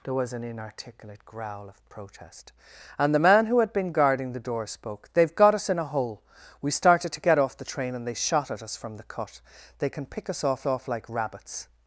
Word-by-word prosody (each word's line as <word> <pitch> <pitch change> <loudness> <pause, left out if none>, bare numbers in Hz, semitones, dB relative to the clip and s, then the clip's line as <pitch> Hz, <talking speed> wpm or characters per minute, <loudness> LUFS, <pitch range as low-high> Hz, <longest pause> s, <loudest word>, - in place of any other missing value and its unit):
There 130 - -6
was 125 -2 -2
an 120 -1 -7
inarticulate 110 -2 -13
growl 105 -3 -11
of 100 - -27
protest, 100 -2 -18 0.4
and 145 +1 +2
the 150 - +5
man 195 +7 +8
who 240 +2 +3
had 225 -3 +2
been 190 -3 -2
guarding 135 -4 +2
the 125 - -8
door 115 -2 -5
spoke: 105 0 -11
"They've 165 -1 +4
got 210 0 +8
us 210 -1 -3
in 185 - +1
a 165 - -2
hole. 130 -8 -4 0.4
We 145 - -3
started 175 +2 +4
to - - -7
get 165 -5 +5
off 135 -3 +2
the - - -10
train 125 -2 -5
and 120 -1 -8
they 120 - -5
shot 150 +6 0
at - - -8
us 110 - -7
from 110 -2 -11
the 110 - -16
cut. - - -11 0.4
They 140 - -2
can 140 -3 -9
pick 215 - -11
us 190 -5 -5
off 135 -1 -1
off 130 -1 -2
like 120 -2 -6
rabbits." 115 -2 -7
130 Hz, 235 wpm, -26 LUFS, 115-165 Hz, 0.4 s, man